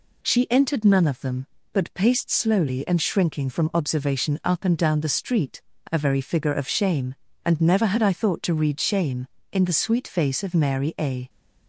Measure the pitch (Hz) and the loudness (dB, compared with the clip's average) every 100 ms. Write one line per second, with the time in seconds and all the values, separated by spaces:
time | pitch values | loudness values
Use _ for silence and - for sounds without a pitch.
0 | _ _ - 240 247 254 277 262 208 190 | _ _ -2 0 2 2 2 2 4 4
1 | 165 131 135 127 131 - _ 208 175 - | 2 0 -4 -4 -8 -16 _ -4 -4 0
2 | 208 247 - - 220 208 143 127 - 170 | 0 0 -4 -4 0 2 0 -2 -2 -2
3 | - 202 170 - 135 - 156 175 151 151 | 0 0 0 0 -4 -2 -2 -2 -2 -2
4 | 139 135 - 143 180 180 185 165 160 151 | -2 -2 -2 -2 0 0 0 2 2 2
5 | 147 - - 247 139 - _ - - 160 | -2 -4 -2 -2 -2 -6 _ -20 -4 0
6 | 147 139 - 165 147 143 139 - 196 151 | 2 0 0 -2 0 -2 -4 -2 0 0
7 | 127 135 - - 170 156 160 190 208 214 | -4 -8 -20 -8 -2 2 4 4 2 2
8 | 208 180 214 170 - 160 151 147 - 196 | 0 2 -2 -2 -2 0 0 -2 -2 -2
9 | 156 123 127 - _ 196 180 165 - 233 | -2 -4 -8 -14 _ 0 0 0 0 -2
10 | - - 143 135 190 170 147 135 139 - | -2 -2 0 -2 -2 0 2 0 -2 -2
11 | 147 127 131 _ _ _ | -4 -4 -8 _ _ _